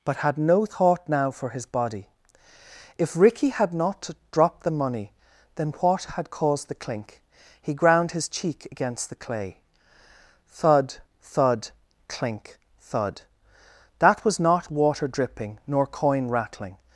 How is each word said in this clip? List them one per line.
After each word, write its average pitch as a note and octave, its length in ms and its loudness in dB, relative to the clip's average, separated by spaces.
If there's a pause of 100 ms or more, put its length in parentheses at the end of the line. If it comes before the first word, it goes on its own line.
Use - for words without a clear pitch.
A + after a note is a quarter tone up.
But C#3 140 -4
had D3 200 0
no F3 280 4
thought F3+ 420 2
now C#3 240 0
for B2+ 180 -8
his A#2+ 160 -10
body. A2+ 420 -4 (920)
If E3 180 -2
Ricky A3 340 4
had G3+ 240 0
not E3+ 360 -4 (220)
dropped E3 320 2
the E3+ 80 0
money, B2 400 -4 (440)
then D3+ 240 -4
what F#3 240 2 (120)
had - 140 -6
caused D3 380 -2
the - 80 -10
clink? - 460 -12 (400)
He D#3 120 -6
ground E3+ 380 4
his E3 160 -6
cheek - 440 -8
against B2 380 -6
the A#2+ 60 -12
clay. G#2 420 -8 (920)
Thud, C#3+ 460 2 (260)
thud, B2 480 0 (380)
clink, - 500 -10 (220)
thud. G#2 420 -6 (760)
That F#3+ 260 4
was G#3+ 140 0
not E3+ 320 2
water D3 360 0
dripping A#2 600 -6
nor C#3 180 0
coin C#3 420 -2
rattling. A#2 500 -6 (180)